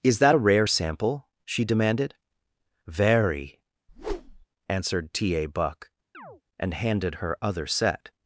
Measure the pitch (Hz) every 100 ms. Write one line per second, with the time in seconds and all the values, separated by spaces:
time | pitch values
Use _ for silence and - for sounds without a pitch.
0 | 131 113 139 147 101 101 107 - 82 78
1 | 110 143 _ _ - - 110 113 110 113
2 | 139 - _ _ _ _ _ _ - 82
3 | 104 117 101 73 71 _ _ _ _ -
4 | - - - - _ _ - 95 - 92
5 | 80 - 104 82 78 87 78 - - _
6 | _ - 640 440 _ - - 80 113 104
7 | 90 76 87 - 104 87 73 - 110 -
8 | - _